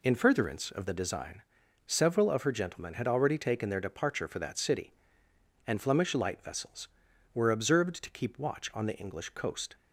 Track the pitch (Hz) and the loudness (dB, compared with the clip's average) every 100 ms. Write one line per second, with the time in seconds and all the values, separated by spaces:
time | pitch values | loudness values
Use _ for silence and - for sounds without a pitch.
0 | 131 120 247 247 87 69 - - 95 87 | 2 4 4 4 0 -4 -8 -6 -4 -2
1 | 90 80 71 101 _ _ _ _ - - | -2 -4 -6 -12 _ _ _ _ -6 2
2 | 160 175 208 135 147 113 92 - 87 95 | 4 4 2 2 0 0 -4 -4 -10 -2
3 | 120 123 139 156 127 120 107 95 92 - | 0 4 4 2 0 0 0 -2 -4 -2
4 | 147 - 80 92 76 - - 120 - _ | -2 -2 -6 -6 -6 -4 0 0 -2 _
5 | _ _ _ _ _ _ - 107 135 143 | _ _ _ _ _ _ -4 -2 2 2
6 | 175 139 95 - - - - - - _ | 2 0 -2 -4 -8 -10 -10 -14 -18 _
7 | _ _ _ 120 113 110 110 165 175 165 | _ _ _ 0 2 2 4 4 4 -4
8 | - - 123 - 143 - - 110 107 - | -12 -6 -6 -4 -6 -6 -10 -4 -4 -4
9 | 98 82 - - - 78 - - _ | -8 -8 -10 -4 -4 -4 -10 -12 _